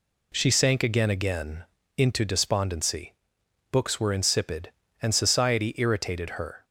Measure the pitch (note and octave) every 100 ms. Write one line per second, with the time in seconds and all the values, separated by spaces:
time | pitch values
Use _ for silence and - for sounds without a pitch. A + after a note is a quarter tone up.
0 | _ _ _ - C3+ - C3+ C3 B2 A#2
1 | A2 G2 G2 F2 D#2 D#2+ - _ _ -
2 | B2+ - G#2 F#2+ - G2+ G2 E2+ - D#2
3 | D2 _ _ _ _ _ _ C3 - -
4 | G#2+ G2 G2 - - E2 F2+ _ _ _
5 | A2+ - G#2 - B2+ A#2 G#2 - A#2+ A2
6 | - F2 E2+ - D#2+ - _